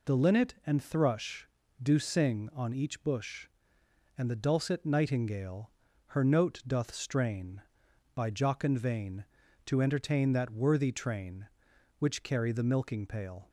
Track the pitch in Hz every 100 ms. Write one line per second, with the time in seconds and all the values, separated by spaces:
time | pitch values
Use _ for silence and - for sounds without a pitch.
0 | - 135 160 220 247 - - 147 - 160
1 | 143 110 - - - _ _ _ 127 147
2 | - 175 143 110 107 131 120 127 147 -
3 | 151 127 - - - _ _ _ _ _
4 | _ - 123 117 131 156 - 175 156 147
5 | 151 131 113 101 95 95 110 _ _ _
6 | _ 143 131 156 175 - 123 127 113 -
7 | - 139 120 98 92 95 - _ _ _
8 | _ - 113 101 139 131 147 131 123 113
9 | 98 95 98 _ _ _ - 135 135 143
10 | - 147 135 127 123 110 139 151 135 -
11 | 127 107 92 92 101 _ _ _ _ _
12 | 147 - - 127 117 117 120 131 131 113
13 | 101 110 95 92 -